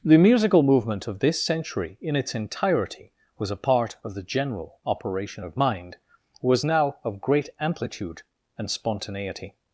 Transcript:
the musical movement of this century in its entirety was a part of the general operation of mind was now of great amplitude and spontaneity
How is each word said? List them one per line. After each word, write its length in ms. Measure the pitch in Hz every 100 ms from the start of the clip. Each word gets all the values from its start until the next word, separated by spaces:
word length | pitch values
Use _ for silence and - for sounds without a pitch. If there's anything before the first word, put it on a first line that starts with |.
the 140 | 156 160
musical 460 | 190 240 214 180
movement 440 | 139 135 107 101 117
of 120 | 101
this 240 | 143 165
century 560 | - 165 156 - 85 95
in 140 | 160
its 180 | 143 -
entirety 760 | 117 104 - 196 151 92 - - _ _ _
was 140 | 101
a 40 |
part 420 | 101 - 123 113 -
of 120 | 113
the 80 | 98
general 560 | 92 131 139 101 78 -
operation 640 | - 101 104 95 101 -
of 140 | 90 101
mind 400 | 135 98 87 - _ _ _ _
was 240 | 127 127
now 340 | 147 160 143 -
of 160 | 120 101
great 300 | - 147 143 _
amplitude 640 | 156 170 113 - 90 82 _ _ _ -
and 120 | 104
spontaneity 880 | - 117 101 - 98 98 - 101 _ _